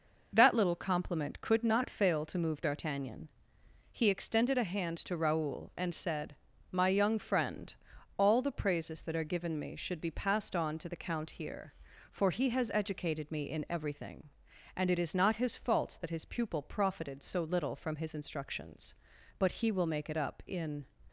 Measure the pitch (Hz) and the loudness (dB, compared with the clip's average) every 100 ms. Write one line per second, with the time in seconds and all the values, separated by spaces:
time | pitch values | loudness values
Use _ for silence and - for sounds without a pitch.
0 | _ - _ 202 262 233 185 175 - 180 | _ -20 _ 8 8 8 2 2 0 0
1 | - 160 147 - - 226 226 220 - - | 0 -2 -2 -6 2 2 4 2 0 2
2 | 190 160 160 180 165 151 156 151 156 139 | 2 2 0 0 0 0 -2 -2 -2 -4
3 | 131 101 156 - - - - - - - | -4 -8 -14 -16 -20 -20 -20 -20 -20 2
4 | 220 190 - 226 240 254 190 202 175 170 | 2 2 2 2 4 2 0 0 -2 -2
5 | - 165 156 160 151 - - - 180 165 | -4 0 2 2 0 -4 -8 -4 -2 -2
6 | 180 151 147 - - - - 185 185 196 | -2 -2 -4 -12 -20 -20 -6 0 2 4
7 | 208 220 - 180 127 82 - - - - | 2 0 0 0 0 -4 -10 -14 -20 -20
8 | - - 202 233 262 - 202 175 170 160 | -12 2 4 6 2 0 2 2 0 -6
9 | - 160 156 175 170 156 143 147 - 170 | -2 -2 0 -2 0 -2 -4 -6 -6 -2
10 | 170 - 196 214 - 175 160 156 165 170 | -2 -2 0 0 0 -2 -2 -4 -6 -8
11 | - 160 156 - 151 - - - - - | -4 -2 -4 -6 -6 -6 -12 -18 -20 -20
12 | - - 196 190 262 247 226 214 208 190 | -20 0 0 2 0 0 0 0 -2 -2
13 | 175 156 151 156 143 156 - 170 151 147 | -2 -2 -2 -4 -2 -4 -2 -2 -2 -4
14 | 110 71 151 - - - - - 185 175 | -10 -10 -16 -20 -20 -20 -14 -2 2 2
15 | 170 185 196 220 247 - - 185 - - | 2 4 4 4 0 0 0 0 0 -6
16 | - 165 - - 233 156 - - 196 - | -6 -6 -4 -4 -2 -2 -4 0 0 0
17 | 151 139 - 185 160 175 147 135 165 151 | -8 -6 -2 -2 0 0 0 -4 -4 -4
18 | 160 151 143 147 139 - 80 - - - | -4 -6 -6 -8 -6 -8 -10 -10 -10 -10
19 | - - - - 185 - 226 190 165 151 | -20 -20 -20 0 0 2 0 2 0 0
20 | - 156 139 - - 175 156 147 143 _ | -2 -2 -2 -6 -6 -4 -2 -4 -8 _
21 | - | -20